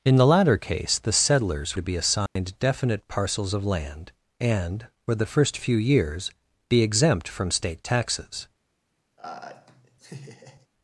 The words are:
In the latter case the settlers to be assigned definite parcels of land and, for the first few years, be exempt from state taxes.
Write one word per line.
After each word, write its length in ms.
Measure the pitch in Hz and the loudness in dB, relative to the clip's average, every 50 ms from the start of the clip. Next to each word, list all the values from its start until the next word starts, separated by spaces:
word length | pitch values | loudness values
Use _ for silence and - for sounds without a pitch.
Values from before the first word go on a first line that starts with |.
| _ | _
In 120 | 135 131 | 6 6
the 100 | 131 127 | 6 8
latter 320 | 135 160 190 202 156 107 | 6 6 6 6 4 2
case 400 | 95 - - 87 - 82 - - | 2 0 -6 -6 -6 -2 -4 -4
the 140 | - - 113 | -2 -2 0
settlers 640 | 104 - - - 143 135 113 92 76 73 73 - - | 0 2 2 4 2 2 2 -2 -4 -4 -6 -6 -6
to 60 | 98 | -6
be 120 | 87 92 90 | -4 -4 -4
assigned 640 | 85 - - - 107 101 - _ 95 92 92 95 _ | -2 -2 -2 0 0 -2 -2 _ -4 -6 -6 -6 _
definite 480 | - 131 139 - - 123 110 98 _ | -2 -2 0 0 -2 -2 -2 -2 _
parcels 460 | _ - - 101 95 - - 101 95 | _ -4 -2 -2 -2 -2 -4 -4 -4
of 120 | 98 101 98 | -4 -2 -2
land 460 | 101 98 82 76 73 76 78 87 - _ _ _ _ _ _ | -2 -2 -2 -4 -8 -10 -14 -16 -18 _ _ _ _ _ _
and, 480 | 123 120 110 98 85 85 92 110 - - _ _ _ | -2 0 0 0 -2 -4 -6 -8 -10 -14 _ _ _
for 100 | - 117 | -4 0
the 120 | 107 110 | 0 -2
first 300 | - - 151 143 - - | 0 4 2 2 2 0
few 200 | - - - 120 | -6 -2 0 0
years, 520 | 110 107 123 143 127 85 - 76 - - - - _ _ _ _ _ _ _ | 2 2 4 4 2 2 0 -6 -8 -10 -10 -12 _ _ _ _ _ _ _
be 140 | 123 120 | 4 4
exempt 460 | 110 107 107 107 147 165 117 87 - - | 4 4 2 2 4 4 2 0 -2 -10
from 240 | - - 98 87 | -6 -4 -2 -2
state 320 | - - - 90 82 - - | -2 -2 -4 -6 -8 -8 -4
taxes. 640 | - 123 123 113 - - - 80 _ - - - _ _ _ _ _ _ _ _ _ _ _ _ _ _ _ - 80 82 - - - - - _ - _ _ _ _ _ _ - - 131 139 139 - 113 - - - _ _ _ _ _ _ | -2 -2 -2 0 -2 -6 -8 -8 _ -14 -16 -16 _ _ _ _ _ _ _ _ _ _ _ _ _ _ _ -16 -14 -14 -14 -16 -18 -20 -20 _ -20 _ _ _ _ _ _ -20 -18 -18 -16 -16 -18 -20 -20 -20 -20 _ _ _ _ _ _